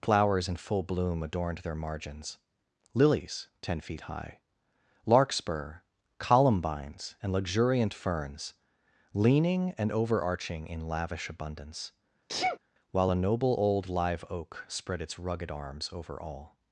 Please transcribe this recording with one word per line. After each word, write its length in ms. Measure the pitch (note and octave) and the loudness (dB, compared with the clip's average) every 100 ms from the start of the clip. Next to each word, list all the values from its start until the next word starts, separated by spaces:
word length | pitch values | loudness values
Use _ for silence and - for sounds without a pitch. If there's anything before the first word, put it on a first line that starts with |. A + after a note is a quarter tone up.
Flowers 460 | - G#2 G#2 F#2+ F2 | 6 6 6 2 0
in 80 | |
full 260 | F2 - G2+ | -6 -2 -4
bloom 400 | E2+ F2+ F2+ E2+ | -2 -2 0 -2
adorned 380 | D#2 F2 E2+ E2 | -4 -4 -4 -4
their 160 | E2+ | -6
margins, 640 | D#2+ D#2 D#2 D2+ D2+ D2+ - _ _ _ _ _ | -4 -4 -6 -8 -10 -12 -14 _ _ _ _ _
lilies 540 | A2+ D3+ A2 F2 - - _ | 6 6 6 -2 -12 -12 _
ten 180 | - D#2+ | -4 -4
feet 220 | - D#2+ | -4 -10
high, 380 | - D#2 D2+ - _ _ _ _ _ _ | -8 -10 -10 -16 _ _ _ _ _ _
larkspur, 760 | - A#2+ C3+ - - D#2+ D2 D#2+ _ _ _ _ | 6 6 6 0 -4 -4 -6 -14 _ _ _ _
columbines, 1000 | - B2 C#3 G2 D#2+ D2 C#2+ C#2+ - - | 6 8 8 4 0 -4 -8 -12 -14 -6
and 100 | G2+ | -2
luxuriant 640 | F#2+ F#2 G2+ B2 B2+ G#2+ | 0 0 2 2 4 0
ferns, 640 | - G2 E2 C#2+ C#2 - _ _ _ _ _ _ | -2 -2 -2 -4 -10 -14 _ _ _ _ _ _
leaning 600 | G2 A2+ C#3+ E3+ F#3 F3+ - | 2 6 6 4 0 -2 -2
and 140 | G#2+ | 0
overarching 760 | A2 A2+ A2 F2+ F2+ - D#2+ | 0 0 0 0 -2 -4 -8
in 220 | D#2 E2 D#2+ | -6 -8 -4
lavish 420 | D#2+ E2+ E2 - | -4 -4 -6 -8
abundance, 640 | D#2+ D#2 D2+ D2 - - _ _ _ _ - F#5 - _ _ _ | -8 -8 -8 -12 -14 -14 _ _ _ _ -4 -4 -4 _ _ _
while 180 | F#2 F#2+ | 0 2
a 60 | F2+ | 2
noble 400 | F#2 A#2 C3 A#2+ | 2 2 2 2
old 320 | G#2 G2+ F#2 | 2 2 0
Live 340 | F2+ F2 E2+ - | -2 0 -2 -6
Oak 340 | F2+ D#2+ - - | -10 -8 -14 -12
spread 340 | - - F2 | -10 -6 -6
its 160 | D#2+ - | -6 -8
rugged 320 | F2+ F2 E2+ | -6 -6 -6
arms 400 | D2 C#2 D2 - | -8 -10 -8 -8
over 300 | F2 D#2+ C#2+ | -8 -10 -10
all. 360 | D#2+ C#2 D2+ _ _ | -10 -12 -16 _ _